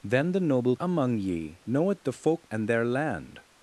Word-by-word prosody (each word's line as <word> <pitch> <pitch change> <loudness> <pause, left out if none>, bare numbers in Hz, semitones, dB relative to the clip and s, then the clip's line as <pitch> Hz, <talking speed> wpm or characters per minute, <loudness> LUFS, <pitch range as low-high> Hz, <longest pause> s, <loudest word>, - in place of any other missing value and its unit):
Then 130 - +2
the 195 - +1
noble 125 -7 +3
among 150 -10 +1
ye 85 -4 -5
knoweth 160 - +1
the 130 - -2
folk 160 +6 0
and 110 0 -3
their 115 0 +3
land?" 130 - -3
125 Hz, 180 wpm, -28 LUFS, 110-155 Hz, -, noble